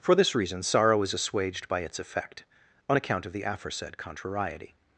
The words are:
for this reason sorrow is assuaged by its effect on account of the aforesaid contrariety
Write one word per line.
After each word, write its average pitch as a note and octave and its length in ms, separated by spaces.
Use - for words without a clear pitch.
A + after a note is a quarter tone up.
for F3+ 140
this F3+ 180
reason F#2 300
sorrow A2 400
is F#2+ 100
assuaged F#2+ 540
by F2+ 140
its - 180
effect - 440
on C#3 80
account G2 320
of F2 60
the G2+ 100
aforesaid - 540
contrariety F2+ 800